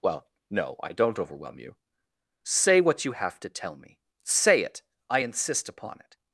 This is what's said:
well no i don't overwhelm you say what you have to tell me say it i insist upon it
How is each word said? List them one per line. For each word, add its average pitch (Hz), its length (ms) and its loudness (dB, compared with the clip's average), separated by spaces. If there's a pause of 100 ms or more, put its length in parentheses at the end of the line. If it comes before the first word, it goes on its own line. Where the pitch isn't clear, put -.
well 82 260 -2 (220)
no 82 320 -4
i 82 120 -8
don't 113 260 0
overwhelm 71 400 -10
you - 160 -16 (680)
say - 380 4
what 170 240 2
you 135 60 -2
have 92 300 -6
to - 80 -10
tell 80 260 -10
me - 240 -20 (240)
say 165 400 4
it - 180 -10 (280)
i 131 100 2
insist 127 500 -4
upon - 320 -14
it - 180 -20 (160)